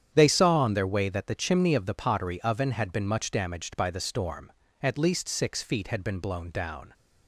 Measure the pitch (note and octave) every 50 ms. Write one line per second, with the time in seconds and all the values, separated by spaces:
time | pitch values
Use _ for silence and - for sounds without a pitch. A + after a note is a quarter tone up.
0 | _ _ _ D3+ D#3 C#3+ - - F#3+ F3 E3 D#3 C3+ A2+ G2+ G#2 F#2+ F#2+ G2 G#2
1 | G2 G2 F#2 G2+ - - A2 - - - F#3 F3+ F3+ F3 D3+ A#2+ F#2+ G2+ G2+ -
2 | - C3 A2 F#2+ F#2 F2+ F2+ F2 - A#2 A2+ G#2+ C3+ C#3 A#2+ A2+ A2 F#2 - A2
3 | G2+ G2 A2 A2+ - - - A2+ F#2+ F2 F2 E2 - - - - G2 F2+ E2+ F#2
4 | - - - B2 F#2+ E2 D2 C#2+ - - _ _ _ _ _ _ - C3+ - C#3+
5 | D3+ E3+ D#3 - - - - - C3+ - - - - - - A2 F#2+ - - G2+
6 | F2+ A2 G2 F2+ E2+ G2 F2+ F2 F2 F2 - G2+ F2 E2 D#2 C#2 - - - _
7 | _ _ _ _ _